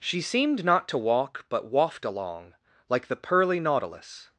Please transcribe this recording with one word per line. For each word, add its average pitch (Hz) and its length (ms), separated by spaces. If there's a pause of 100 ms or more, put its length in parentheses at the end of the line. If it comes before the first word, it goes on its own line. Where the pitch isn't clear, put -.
She - 160
seemed 247 460
not 180 240
to 156 80
walk 117 520
but 113 200
waft 147 340
along, 90 500 (340)
like 123 180
the 127 100
pearly 180 440
Nautilus. 120 680 (100)